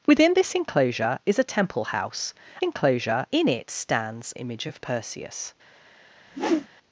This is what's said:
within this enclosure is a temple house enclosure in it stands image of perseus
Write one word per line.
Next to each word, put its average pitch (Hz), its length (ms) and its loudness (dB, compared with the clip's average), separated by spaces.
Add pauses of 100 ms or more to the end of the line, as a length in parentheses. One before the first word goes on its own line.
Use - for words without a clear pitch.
within 311 260 4
this 370 220 2
enclosure 127 680 0
is 202 140 2
a 262 40 2
temple 185 420 0
house - 480 -4 (300)
enclosure 127 680 2
in 311 160 4
it 123 220 0
stands 113 640 -4
image 120 320 -6
of - 160 -10
perseus - 720 -6 (1400)